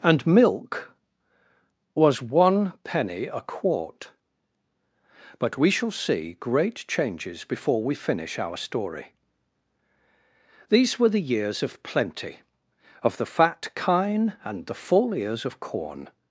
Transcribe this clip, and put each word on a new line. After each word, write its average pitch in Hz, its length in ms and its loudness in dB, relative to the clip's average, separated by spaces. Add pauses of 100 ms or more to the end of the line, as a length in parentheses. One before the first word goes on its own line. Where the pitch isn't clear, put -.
And 165 220 4
milk 175 680 2 (1000)
was 151 300 4
one 180 500 4 (100)
penny 98 440 -2
a - 120 -8
quart! - 680 -4 (1300)
But 131 220 -4
we 156 100 6
shall 220 220 -2
see 85 480 -4
great 151 480 -2
changes 92 580 -4
before 123 380 -2
we 135 100 -2
finish 85 460 -4
our 85 180 -6
story. 87 560 -8 (1600)
These 240 280 4
were 233 120 4
the 208 120 2
years 107 400 -2
of - 220 -6
plenty, - 560 -4 (640)
of 117 140 0
the 117 100 -2
fat - 480 2
kine 208 580 0 (100)
and 107 220 -8
the - 140 -10
full 220 340 2
ears 113 320 -4
of - 140 -6
corn. 76 520 -8 (200)